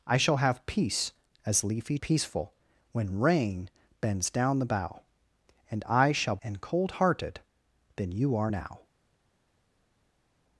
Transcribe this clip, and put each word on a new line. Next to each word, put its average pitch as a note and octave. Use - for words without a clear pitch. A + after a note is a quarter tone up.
I A#2+
shall D3
have C3+
peace, -
as -
leafy A2+
peaceful -
When G2+
rain A2
bends G2
down C3
the B2+
bough, G2
And G#2+
I C3
shall A#2
and G2+
cold F#3
hearted E3
Than F#2
you B2
are G#2+
now. F#2+